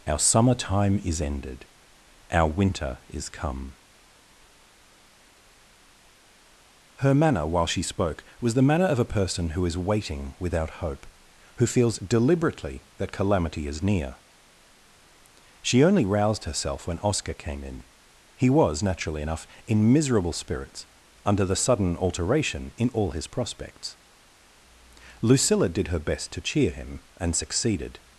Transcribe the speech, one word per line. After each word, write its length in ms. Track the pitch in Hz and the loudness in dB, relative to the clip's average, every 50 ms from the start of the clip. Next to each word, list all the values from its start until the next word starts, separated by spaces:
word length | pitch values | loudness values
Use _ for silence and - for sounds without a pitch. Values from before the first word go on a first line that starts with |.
| _ | _
"Our 100 | - 76 | -2 -2
summer 380 | 73 - - - 113 113 127 123 | 2 2 4 6 6 6 6 4
time 420 | - - - 95 101 101 101 98 | 2 -2 -2 0 2 2 2 2
is 240 | 98 - 87 80 80 | 0 0 -2 -2 -2
ended; 460 | 78 71 73 69 67 67 64 65 - - _ _ _ _ - - _ _ - - - - | -2 -4 -4 -6 -8 -10 -14 -14 -18 -20 _ _ _ _ -20 -20 _ _ -20 -20 -12 -2
our 160 | - 85 82 | 2 2 2
winter 500 | 78 78 95 98 95 92 - - 67 65 - - | 2 2 2 2 2 0 -2 -6 -8 -8 -10 -14
is 220 | - - 76 76 - | -12 -12 -12 -12 -12
come." 460 | - - - 76 64 65 67 65 65 - _ _ - - - _ _ - _ _ - - - _ _ _ _ _ _ _ - _ _ _ - _ _ _ _ _ _ _ _ - _ _ _ _ _ _ _ - _ _ _ - _ _ _ _ _ _ _ _ - _ _ _ _ _ _ _ _ | -10 -8 -6 -6 -6 -6 -10 -12 -14 -20 _ _ -20 -20 -20 _ _ -20 _ _ -20 -20 -20 _ _ _ _ _ _ _ -20 _ _ _ -20 _ _ _ _ _ _ _ _ -20 _ _ _ _ _ _ _ -20 _ _ _ -20 _ _ _ _ _ _ _ _ -20 _ _ _ _ _ _ _ _
Her 180 | - 135 139 139 | 0 2 4 6
manner, 320 | 143 160 160 127 87 76 | 6 6 4 4 2 0
while 220 | 80 85 87 85 | 2 2 2 2
she 160 | - - 95 85 | 2 0 -2 -4
spoke, 400 | - - - 95 80 73 - - - - - | -4 -2 -2 -2 -2 -2 -6 -14 -20 -12 -4
was 160 | 123 117 110 | -2 0 2
the 80 | 131 131 | 4 4
manner 220 | 139 151 170 190 | 4 4 2 2
of 140 | 185 143 120 | 2 2 0
a 140 | 120 - - | 0 0 0
person 380 | 107 95 87 - - 87 82 | -2 -2 0 -2 -4 -4 -4
who 120 | 78 92 90 | -2 -2 -2
is 120 | 87 80 | -2 -2
waiting 580 | 92 90 95 107 110 104 - 73 69 69 71 - - | -2 -2 0 -2 -2 -2 -6 -8 -8 -8 -10 -10 -8
without 420 | 90 87 90 82 80 80 - - | -6 -4 -2 -2 -4 -4 -6 -8
hope 260 | - 78 67 - - - - - - - - - - - - | -8 -8 -8 -10 -14 -20 -20 -20 -20 -20 -20 -20 -20 -20 -2
who 100 | - 123 | 0 0
feels 320 | 110 - 131 120 117 110 | 2 4 2 2 2 0
deliberately 880 | - 104 87 120 113 117 135 180 165 170 147 - - - 71 67 65 - - _ | -4 -2 0 2 2 4 4 2 2 0 -4 -4 -4 -10 -10 -10 -12 -16 -20 _
that 140 | - 98 - | -8 -8 -8
calamity 560 | - - 98 98 104 92 85 78 - 85 73 | -4 -2 0 2 2 2 0 -2 -4 -6 -6
is 140 | 71 71 78 | -6 -6 -2
near. 340 | 87 98 104 87 71 65 65 - _ _ _ _ _ _ _ _ _ _ _ _ _ _ _ _ _ _ _ _ - - _ - _ - _ - | 0 0 0 0 -2 -4 -10 -16 _ _ _ _ _ _ _ _ _ _ _ _ _ _ _ _ _ _ _ _ -20 -20 _ -20 _ -20 _ -10
She 220 | - - - 123 143 | -6 2 4 6 6
only 220 | 180 208 190 120 | 6 6 4 2
roused 400 | 92 101 104 104 107 107 - - | 2 2 2 2 2 0 -2 -6
herself 420 | 82 76 - - 71 69 69 - | -8 -8 -6 -4 -6 -6 -6 -6
when 120 | - 85 80 | -8 -6 -2
Oscar 340 | - 104 98 - - - 76 | -2 -2 -2 -2 -6 -8 -12
came 300 | - - 80 71 71 69 | -8 -8 -10 -8 -8 -10
in. 200 | 67 65 64 - - _ _ _ _ _ _ _ _ _ | -12 -14 -14 -16 -20 _ _ _ _ _ _ _ _ _
He 160 | - 127 127 | 0 2 4
was, 320 | 131 160 139 87 76 76 | 4 4 4 4 2 0
naturally 400 | 104 98 90 - - 95 78 76 | 0 -2 -2 -2 -4 -6 -6 -4
enough, 240 | 76 78 80 - - - - - - | -4 -4 -6 -6 -8 -16 -20 -20 -4
in 260 | - 113 107 107 110 | 0 2 4 6 6
miserable 400 | 127 156 156 135 123 104 87 85 | 6 4 4 4 2 2 2 0
spirits, 540 | 78 - - - 87 67 69 - - - - - _ _ _ _ _ - - | -4 -6 -6 -6 -6 -6 -6 -12 -16 -20 -20 -20 _ _ _ _ _ -6 0
under 180 | 101 104 95 101 | 0 2 2 2
the 120 | 90 95 | 0 0
sudden 420 | - - - 123 101 98 87 85 | 0 2 2 2 2 2 0 0
alteration 760 | - 92 90 - - 85 90 131 160 - - - 71 65 67 - | 0 -2 -2 -2 -2 -2 0 0 0 0 -2 -6 -8 -10 -12 -4
in 100 | - 117 123 | -2 -2 -2
all 220 | - 110 104 85 | 0 0 -2 -2
his 160 | 71 80 - | -4 -6 -10
prospects. 680 | - - 123 120 - - - - - - - - - - _ _ - - _ _ _ _ _ - _ _ - - - - - - - - - - - - - | -8 -6 -6 -6 -6 -8 -12 -14 -16 -16 -16 -16 -16 -16 _ _ -20 -20 _ _ _ _ _ -20 _ _ -20 -20 -20 -20 -20 -20 -20 -20 -20 -20 -20 -8 -2
Lucilla 460 | - 113 135 135 - - 214 208 147 | 4 6 6 6 6 2 2 2 2
did 200 | 92 85 104 90 | 0 0 -2 -2
her 120 | - 87 82 | -2 -2 -4
best 320 | 78 87 80 - - - | -2 -4 -4 -4 -6 -10
to 100 | - - | -12 -10
cheer 300 | - - - 156 131 87 | -8 -4 0 0 0 0
him, 300 | 69 69 62 65 69 69 - - _ | 0 -6 -12 -12 -12 -14 -14 -20 _
and 180 | - 87 85 82 | -4 -4 -2 -2
succeeded. 640 | - - - - - - 117 104 76 64 58 64 - - - - | -2 -4 -4 -6 -2 0 0 -2 -2 -4 -10 -14 -18 -20 -20 -20